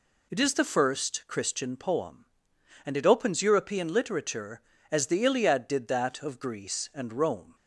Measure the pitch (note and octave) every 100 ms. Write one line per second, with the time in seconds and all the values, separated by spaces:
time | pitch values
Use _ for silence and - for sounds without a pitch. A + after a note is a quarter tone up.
0 | _ _ _ F3 C#4 D4+ D4 - C3+ C3+
1 | - - - - A#2 - B2+ B2+ - D#3
2 | E2+ B1+ _ _ _ _ _ - - C#3
3 | D#3+ B3 A#3 E3 G3+ G3+ - G3+ E3 G3
4 | B3+ E3+ - A2+ G#2 A#2 _ _ _ D#3
5 | C#3 F3 B3 C4 G3 C#3 A#2 C#3 A#2 B2
6 | B2 - D3 B2 C3 G#2+ F#2+ - - C#3
7 | B2 A2+ D#3 G#2 E2+ _